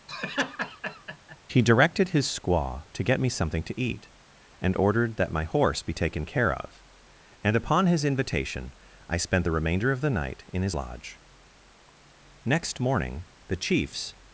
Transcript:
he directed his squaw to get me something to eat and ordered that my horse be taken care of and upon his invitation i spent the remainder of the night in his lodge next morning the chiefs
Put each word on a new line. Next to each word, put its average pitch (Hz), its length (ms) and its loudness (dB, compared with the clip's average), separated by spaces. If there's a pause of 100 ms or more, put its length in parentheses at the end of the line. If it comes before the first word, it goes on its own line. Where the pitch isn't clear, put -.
(1500)
he 127 120 6
directed 139 480 6
his 143 180 2
squaw 69 640 -2
to - 80 -6
get 123 180 2
me 127 80 2
something 82 360 -2
to - 160 -8
eat 113 280 -4 (540)
and 92 160 2
ordered 110 400 2
that 82 140 0
my 80 140 -2
horse 101 360 0
be 82 120 -6
taken 80 300 -2
care 101 300 0
of - 300 -12 (600)
and 107 120 4
upon 165 320 4
his 160 180 2
invitation 71 680 -2 (360)
i 82 100 -2
spent 90 280 2
the 85 80 2
remainder 85 380 2
of 131 120 -2
the 151 80 0
night 73 420 -4
in 92 100 -2
his 95 140 0
lodge 60 480 -8 (1200)
next 147 340 -2
morning 87 460 -2 (220)
the 92 100 -2
chiefs - 580 -2 (180)